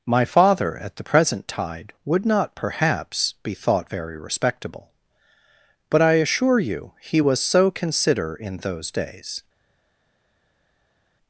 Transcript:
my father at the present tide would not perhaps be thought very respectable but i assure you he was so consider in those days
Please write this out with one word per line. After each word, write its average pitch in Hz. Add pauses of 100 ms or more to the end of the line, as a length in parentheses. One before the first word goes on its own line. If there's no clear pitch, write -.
my 120
father 185
at -
the -
present 147
tide 85 (120)
would 180
not 214
perhaps -
be 107
thought 95
very 82
respectable - (960)
but 156
i 160
assure 240
you 104
he 160
was 139
so 185
consider 117
in 92
those 87
days - (1900)